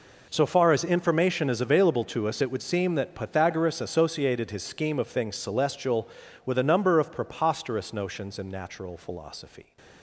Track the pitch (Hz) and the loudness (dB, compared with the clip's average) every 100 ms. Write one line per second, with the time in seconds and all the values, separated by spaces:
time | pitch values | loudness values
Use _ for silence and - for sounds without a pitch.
0 | - - - - 147 180 170 143 170 175 | -20 -20 -6 0 4 6 6 4 2 2
1 | 175 160 180 - 143 113 120 156 190 127 | 2 2 2 0 -2 -2 2 4 4 2
2 | 113 120 107 - 127 123 - 175 180 160 | -2 -2 -2 -2 -2 -2 -2 0 0 0
3 | 123 - 110 156 165 165 165 - 113 - | -4 -6 -2 2 2 2 0 -2 -2 2
4 | 160 - 139 120 113 104 - - 151 147 | 2 2 0 0 -2 -6 -8 -4 -2 -2
5 | 113 131 110 - - 110 139 - 135 113 | -2 -2 -4 -6 -4 -2 -2 -2 -2 -2
6 | 107 - - - - 127 135 185 190 165 | -2 -18 -20 -10 -2 0 2 2 4 2
7 | 143 - 117 - 160 - - 110 - 107 | 2 -4 -8 0 0 0 -4 -6 -4 -6
8 | 98 - 98 98 95 95 90 - 92 87 | -6 -8 -10 -8 -10 -10 -10 -10 -12 -10
9 | - 87 76 - - - - _ - - | -10 -10 -12 -16 -16 -20 -20 _ -20 -20